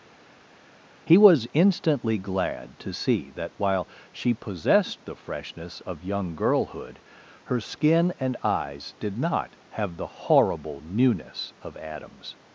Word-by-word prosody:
He 170 - +8
was 175 - +8
instantly 150 - +3
glad 95 -10 -4
to - - -7
see - - -1
that - - -7
while 95 -4 0 0.2
she 120 - 0
possessed 100 -7 0
the - - -8
freshness 85 -1 -9
of 85 -5 -8
young 95 -2 -3
girlhood, 65 -4 -1 0.4
her 125 - -1
skin 165 +10 +2
and 130 -2 -2
eyes 70 0 -2
did 105 -1 -4
not 165 +8 -2
have 100 -6 -4
the - - -5
horrible 75 -2 +1
newness 105 +3 0
of - - -11
Adam's. 75 -1 -11
100 Hz, 130 wpm, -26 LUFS, 85-130 Hz, 0.4 s, He